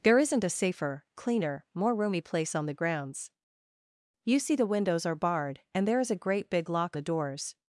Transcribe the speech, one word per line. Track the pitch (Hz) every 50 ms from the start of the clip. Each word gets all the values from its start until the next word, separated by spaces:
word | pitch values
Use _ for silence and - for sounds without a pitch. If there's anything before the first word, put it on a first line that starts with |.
| -
There | 220 233
isn't | 254 302 294 302 240 202
a | 175
safer, | - - 202 185 180 - 156 143 139 143 _ _ _
cleaner, | - - 240 233 226 170 147 139 139 _ _ _
more | 175 196 233 240
roomy | 208 208 208 190 170
place | 160 - - 165 160 - -
on | 160 151
the | 151 143
grounds. | - 165 165 165 151 139 135 - - - - _ _ _ _ _ _ _ _ _ _ _ _ _ _ _ _ _ _ _
You | 226 247 285
see | 269 - 311
the | 269 240
windows | 196 208 208 202 185 170 170 -
are | 175 160
barred | 156 - 175 175 160 143 143 135 - _ _ -
and | 190 196
there | 208 226 254
is | 254 -
a | 220
great | 175 - 190 196 208 - _
big | - 175 165 175
lock | 170 170 170 175 -
the | 147
doors." | 147 170 165 160 147 139 139 156 - - - _ _ _ _